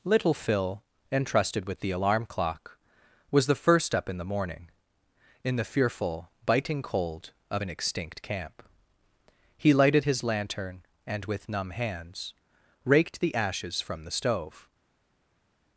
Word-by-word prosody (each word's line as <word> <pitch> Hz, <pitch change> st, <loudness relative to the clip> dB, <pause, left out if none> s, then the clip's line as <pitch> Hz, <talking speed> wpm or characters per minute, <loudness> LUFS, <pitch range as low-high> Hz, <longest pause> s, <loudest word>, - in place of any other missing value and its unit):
Little 180 Hz, -4 st, +4 dB
Phil, 100 Hz, -6 st, -1 dB, 0.3 s
entrusted 130 Hz, -6 st, +1 dB
with 95 Hz, -, -6 dB
the 100 Hz, -, -2 dB
alarm 100 Hz, +5 st, +2 dB
clock, 80 Hz, -7 st, -5 dB, 0.5 s
was 140 Hz, -2 st, +5 dB
the 145 Hz, +1 st, +4 dB
first 170 Hz, +3 st, +5 dB
up -, -, 0 dB
in 95 Hz, -, -5 dB
the 85 Hz, -, -7 dB
morning 90 Hz, -4 st, -5 dB, 0.7 s
In 125 Hz, -1 st, 0 dB
the 115 Hz, -, +1 dB
fearful 90 Hz, -, -1 dB
biting 140 Hz, +4 st, +2 dB
cold 85 Hz, -10 st, -4 dB, 0.2 s
of 100 Hz, 0 st, -1 dB
an 100 Hz, -, -4 dB
extinct 80 Hz, -, -4 dB
camp, -, -, -7 dB, 0.9 s
he 150 Hz, -, +7 dB
lighted 140 Hz, +1 st, +6 dB
his 135 Hz, -3 st, +1 dB
lantern 100 Hz, -5 st, -3 dB, 0.2 s
and 105 Hz, -2 st, -4 dB
with 105 Hz, +1 st, -5 dB
numb 95 Hz, -3 st, -4 dB
hands 95 Hz, -6 st, -6 dB, 0.5 s
raked 150 Hz, +6 st, +5 dB
the 170 Hz, -2 st, +1 dB
ashes 95 Hz, -6 st, -1 dB
from 80 Hz, -3 st, -9 dB
the 85 Hz, -, -13 dB
stove. -, -, -2 dB
105 Hz, 140 wpm, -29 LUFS, 90-135 Hz, 0.9 s, he